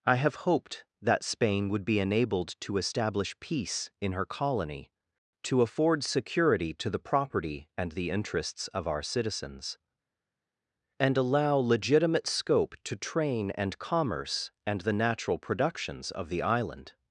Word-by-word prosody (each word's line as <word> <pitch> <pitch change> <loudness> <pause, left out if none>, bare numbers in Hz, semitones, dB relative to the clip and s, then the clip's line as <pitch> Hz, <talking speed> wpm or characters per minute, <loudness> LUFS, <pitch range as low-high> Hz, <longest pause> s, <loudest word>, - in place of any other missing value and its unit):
I 125 - +6
have 150 +7 +1
hoped 160 -6 0 0.2
that - - +3
Spain 100 0 +1
would 100 -2 -2
be 110 -2 +3
enabled 100 -2 +1
to 100 - -2
establish 100 +1 -1
peace - - -3
in 100 -2 -1
her 95 +1 -2
colony, 90 - -3 0.5
to 130 -2 +3
afford 155 +6 +3
security 125 - +2
to - - -4
the - - -1
property 80 - -2
and 90 -2 -3
the 90 +2 -3
interests 100 +2 -3
of - - -5
our 75 0 -2
citizens, 85 - -3 1.2
and 135 -1 +4
allow 145 +3 +4
legitimate 135 +6 +4
scope - - +2
to - - -5
train 130 -11 -1
and 100 -2 -3
commerce 120 - -1 0.2
and 105 -2 -1
the 110 +3 +1
natural 115 +1 +1
productions 65 +1 -2
of 95 -5 -7
the 85 -1 -2
island. 105 - -1
105 Hz, 145 wpm, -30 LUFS, 90-135 Hz, 1.2 s, I